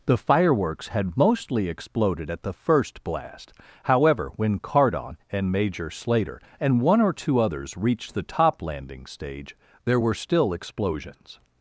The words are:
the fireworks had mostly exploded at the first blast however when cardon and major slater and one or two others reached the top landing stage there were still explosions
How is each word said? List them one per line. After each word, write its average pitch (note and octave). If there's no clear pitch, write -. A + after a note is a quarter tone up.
the B2+
fireworks C3+
had F#2+
mostly A#2+
exploded E2
at E2+
the E2
first -
blast -
however C3
when G#2+
cardon A#2+
and G2
major F#2
slater A#2
and C3
one F#3
or G3+
two -
others D#2
reached A2+
the G2
top -
landing C#2
stage C#2+
there B2
were A2+
still C#3
explosions -